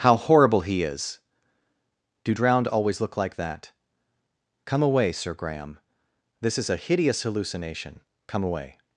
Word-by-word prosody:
How 120 -2 +7
horrible 135 -3 +6
he 95 0 -2
is! 70 -4 -5 1.0
Do 110 - +1
drowned 125 +2 +3
always 105 -4 0
look - - -4
like - - -2
that?"" - - -8 0.9
Come 135 +2 -1
away, 135 - +3
Sir 85 0 -6
Graham. 75 -3 -9 0.6
This 115 0 -1
is - - -2
a - - 0
hideous 170 -4 +1
hallucination. 95 -7 -6 0.3
Come 100 -3 -3
away." 85 -7 -6
105 Hz, 140 wpm, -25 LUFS, 85-125 Hz, 1.0 s, How